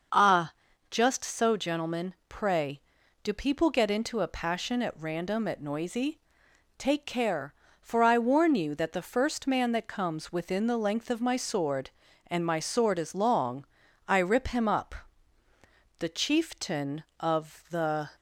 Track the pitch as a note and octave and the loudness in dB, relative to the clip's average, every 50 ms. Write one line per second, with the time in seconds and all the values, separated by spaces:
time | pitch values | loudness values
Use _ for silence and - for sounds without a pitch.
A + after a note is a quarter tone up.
0 | _ _ - G3 G3+ G3+ F#3 F3 E3 D3 _ _ _ _ _ _ _ _ - - | _ _ 4 6 6 8 6 4 2 -2 _ _ _ _ _ _ _ _ 0 2
1 | A3+ C4 B3+ - - - - - A#3 A3+ A3 G3 - E3+ E3 E3 E3 E3 E3+ E3+ | 2 2 2 0 -8 -10 -2 0 2 2 2 0 -2 -4 -4 -2 -2 -4 -4 -4
2 | F3 F#3 - _ _ _ - - A3 G3+ F#3 E3 D3 C#3+ C#3+ - _ _ _ _ | -6 -8 -10 _ _ _ -10 -4 -2 0 0 0 0 -2 -6 -12 _ _ _ _
3 | _ _ _ _ _ G#3 G3+ - - C4+ C#4+ - E4 D#4+ B3+ C4 A3 G#3 G#3 G#3+ | _ _ _ _ _ -6 -6 -2 -2 -2 2 4 2 2 4 2 2 2 0 -2
4 | A3+ - - A3 F3+ - - - - E3+ F3 F3 - - B3 B3 A#3 E3+ - D3+ | -2 -4 -2 -2 -4 -4 -4 -6 -4 -4 -4 -4 -4 -4 -4 -2 -2 -4 -6 -8
5 | D#3 D#3+ D#3 D#3+ F3 F3+ G#3 A3+ A3 F3+ C#3+ - C#3 D3 C#3+ D3+ E3 F3+ - A#3+ | -8 -6 -6 -4 -4 -4 -2 -2 -2 -4 -4 -6 -6 -6 -4 -4 -4 -4 -4 -4
6 | C4 D4 D#4+ _ _ _ _ _ _ _ _ _ _ _ _ _ - B3+ D4 D4 | -4 -4 -6 _ _ _ _ _ _ _ _ _ _ _ _ _ 0 0 0 0
7 | _ - - B3 A#3+ G#3+ F3+ D3 C3+ D3 _ _ _ _ _ _ _ - - A#3 | _ -6 -4 -2 0 0 0 -2 -4 -8 _ _ _ _ _ _ _ -2 2 4
8 | A#3 A#3 A#3 A#3+ A3+ A#3+ C4+ D4+ E4+ E4+ C#4+ G3+ D#3+ D3 D3 - D#3+ D#3+ - F3+ | 6 6 6 4 4 4 4 6 6 4 4 4 2 0 0 -2 -2 -2 -2 -6
9 | - - - B3 C4 D4+ - - - C#4 C4 B3+ B3 A#3+ A#3 A3+ - - - - | -8 -2 0 0 0 0 -2 -2 -2 0 2 2 2 0 0 -2 -4 -6 -6 -2
10 | F#3+ E3+ D#3 D#3 - - - F3 E3 - F#3+ F#3+ A3 A#3 A#3+ A3+ G#3+ G3+ G#3 A#3 | -2 -2 -2 -4 -8 -4 -4 -4 -2 -2 -2 0 0 0 0 0 0 0 -2 -2
11 | - - B3 A3 A#3+ B3 B3 B3+ - - - G3+ E3 C#3+ C#3 C3+ C3 - _ _ | -2 -4 -4 -2 0 -2 -2 -2 -2 -2 0 0 0 0 0 -2 -4 -8 _ _
12 | _ _ _ _ _ - F3 E3+ E3+ E3+ D#3+ D#3 D3+ - - B3 A#3 G#3+ F#3+ E3+ | _ _ _ _ _ -4 -2 -2 0 0 0 -2 -2 -2 0 2 2 2 2 0
13 | D#3 - - F#3 G#3 A#3+ A#3+ E3+ C3 A#2+ B2 C#3 C#3 _ _ _ _ _ _ _ | -2 -4 -4 0 2 2 2 2 0 -2 -4 -8 -12 _ _ _ _ _ _ _
14 | _ - G3 F#3+ F3+ F3 A3 C4 C4 - - B3 A3+ G#3+ F#3+ - - _ - - | _ 2 2 2 4 4 2 0 0 0 -2 0 0 2 0 0 -2 _ -16 -18
15 | - - _ _ _ _ _ _ _ _ _ _ - _ _ _ _ _ _ _ | -18 -20 _ _ _ _ _ _ _ _ _ _ -20 _ _ _ _ _ _ _
16 | E3+ D#3+ _ - - - D4 D#4+ D#4+ - - _ - - E3+ D3 C#3+ C#3 C#3+ D#3 | -6 -6 _ -4 0 2 2 0 0 -2 -8 _ -6 -4 -4 -4 -2 -4 -6 -8
17 | - _ _ _ - E3 D#3+ D#3+ D#3 D3+ - - _ _ F3 E3+ D#3+ D#3 D#3 D#3 | -10 _ _ _ -2 0 0 0 -2 -6 -20 -20 _ _ -4 -2 0 0 0 -2
18 | D3 C#3+ - _ | -4 -8 -12 _